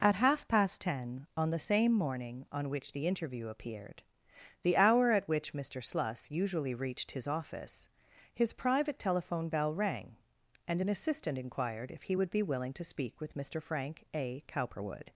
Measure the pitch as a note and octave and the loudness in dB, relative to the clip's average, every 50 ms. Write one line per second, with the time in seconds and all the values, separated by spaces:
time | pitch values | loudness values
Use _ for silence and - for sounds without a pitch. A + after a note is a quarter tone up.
0 | - G#3 G3 F#3+ A#3 C4 D4 - - _ A3+ G#3+ G3+ F#3 - - - F#3 D3 C3 | 6 6 6 6 4 4 4 2 0 _ 4 4 4 4 0 -2 -2 -2 0 -2
1 | B2 A#2+ B2 C3 C#3+ _ _ D#3+ D#3+ D#3+ D#3+ D#3+ - - G#3 G#3+ A3+ A#3 A#3 G#3+ | -4 -6 -6 -8 -10 _ _ 0 0 2 2 0 2 2 4 4 6 4 4 4
2 | E3+ C#3 C3 B2 B2 A#2+ A#2+ B2+ C3+ _ - C#3+ C#3+ C#3 C#3 C#3 - - - C#3+ | 2 0 0 -2 -6 -8 -8 -10 -10 _ -4 -4 -2 -2 -2 -4 -6 -6 -6 -2
3 | C#3+ F3 F#3+ - E3+ C3+ B2+ A#2+ A2+ A2+ A2 - - A#2+ A2 G#2 G#2 - - - | 0 0 0 0 -2 -4 -4 -4 -6 -6 -8 -8 -8 -8 -8 -8 -10 -12 -16 -18
4 | _ _ _ _ _ _ - - - - - _ - F3 - - G3 G#3+ A#3 B3 | _ _ _ _ _ _ -20 -20 -20 -20 -20 _ 0 2 6 6 8 8 8 6
5 | B3 A#3+ A3+ G3+ F3+ - D#3 D3+ - - - C#3+ C#3 - - C3 - - - E3 | 6 6 4 2 2 2 0 0 0 -4 -6 -6 -6 -4 -6 -6 -6 -2 -2 0
6 | C3 A2+ A#2+ - - - C#3+ E3 G3 G3 F3+ E3 C#3+ C3+ B2 A#2 C3+ C3 B2 - | -2 -2 -4 -6 -8 -4 -2 -2 0 0 0 -2 -2 -2 -2 -2 -4 -4 -4 -6
7 | - - - C3+ A#2 C#3+ D3 E3 D#3 - - F2+ - - - - - - _ _ | -8 -6 -6 -6 -2 -2 -2 -2 -4 -6 -10 -10 -8 -8 -8 -10 -10 -12 _ _
8 | _ _ _ - - _ _ - A#3+ A3 - - - B3+ B3+ C#4 D4 D4+ C#4 _ | _ _ _ -20 -20 _ _ 0 0 0 0 -2 0 2 2 4 2 0 -2 _
9 | - G3 F3+ F3+ E3+ - E3+ E3 E3 D#3+ D#3 D3+ D3+ D3+ D#3 F3 G#3 G3 C3+ G#2 | 0 2 2 2 0 0 -2 -2 0 0 2 2 2 2 2 0 0 0 0 -2
10 | F#2 - A2+ - _ _ _ _ _ _ _ - _ - E3+ F3 F#3 G3 G#3 - | -6 -12 -18 -20 _ _ _ _ _ _ _ -14 _ -2 0 2 2 2 2 2
11 | - D#4 D4 - - D#3+ C#3 C3 B2+ B2+ - - B2+ A#2 A2 A2 B2 C3 - - | 2 0 0 0 -2 -2 -2 -2 -6 -4 -2 -2 -2 -2 -2 -4 -6 -8 -10 -12
12 | - - F#3+ F#3 F#3+ F3+ - G#3 G#3 E3+ C3+ B2+ B2+ B2+ C#3 - E3+ - - - | -2 0 2 2 2 2 2 0 2 2 0 0 0 -4 -4 -4 -6 -4 -2 -2
13 | C3+ A#2 _ - D#3 D3+ - - F#3 - - D#3+ - - D#3+ C#3+ C3 C#3+ D#3+ - | -4 -4 _ -6 -10 -6 -6 -6 -6 -4 -4 -6 -4 -2 -4 -2 -2 -4 -6 -10
14 | - _ - D#3 C3+ B2 B2+ C#3 - - - D3+ B2+ - - - G2+ G2+ D2+ G1+ | -14 _ -4 -2 -2 -2 -4 -8 -10 -6 -2 -2 -2 -2 -4 -6 -6 -6 -6 -8
15 | - - - | -12 -16 -16